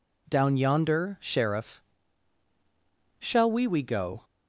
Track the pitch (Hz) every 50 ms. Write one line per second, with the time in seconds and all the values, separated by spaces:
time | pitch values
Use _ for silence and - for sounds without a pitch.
0 | _ _ _ _ _ - - 139 135 139 139 131 135 135 139 156 160 156 156 160
1 | 175 202 196 _ - - - 135 117 104 101 107 - - - - _ _ _ _
2 | _ _ _ _ _ _ _ _ _ _ _ _ _ _ _ _ _ _ _ _
3 | _ _ _ _ - - - 233 226 233 220 240 254 233 180 151 131 - 120 101
4 | 92 87 95 110 - _ _ _ _